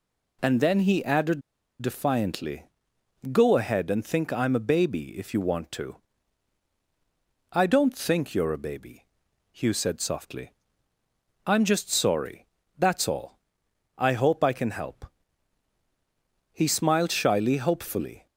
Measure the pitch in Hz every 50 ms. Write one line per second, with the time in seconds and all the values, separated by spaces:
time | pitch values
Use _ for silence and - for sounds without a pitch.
0 | _ _ _ _ _ _ _ _ - 131 131 117 139 160 196 196 190 196 196 165
1 | - 127 143 156 156 160 170 143 - _ _ _ _ _ _ - 123 120 - -
2 | - 147 131 120 107 95 82 - 85 78 71 71 - _ _ _ _ _ _ _
3 | _ _ _ _ - 135 131 226 233 247 202 131 107 101 110 98 87 85 98 110
4 | 107 - - 165 160 - 127 117 127 131 131 120 107 110 151 170 180 156 104 80
5 | 71 67 - - 95 - - 107 92 90 87 85 80 _ - - 73 65 - -
6 | _ _ _ _ _ _ _ _ _ _ _ _ _ _ _ _ _ _ _ _
7 | _ _ _ _ _ _ _ _ _ _ - 185 185 180 214 277 294 262 - -
8 | - - 170 175 143 - - 98 82 80 78 71 76 76 71 67 64 62 60 -
9 | _ _ _ _ _ _ _ _ _ _ _ - - 117 101 - - 98 82 -
10 | - - 82 76 - _ - 64 64 - _ _ _ _ _ _ _ _ _ _
11 | _ _ _ _ _ _ _ _ _ - 196 220 220 190 208 - - - - -
12 | - 107 85 76 71 - - - _ _ _ _ _ _ _ - 175 185 175 -
13 | - - 78 67 - - _ _ _ _ _ _ _ _ _ _ _ _ _ -
14 | 127 131 127 110 127 151 160 - 156 135 131 - 127 110 - - 78 65 - _
15 | - - _ _ _ _ _ _ _ _ _ _ _ _ _ _ _ _ _ _
16 | _ _ _ _ _ _ _ _ _ _ _ - 165 151 - - 165 156 156 160
17 | 170 170 - - - 135 104 104 107 120 135 143 123 165 170 170 - - - 101
18 | 76 62 60 - _ _ _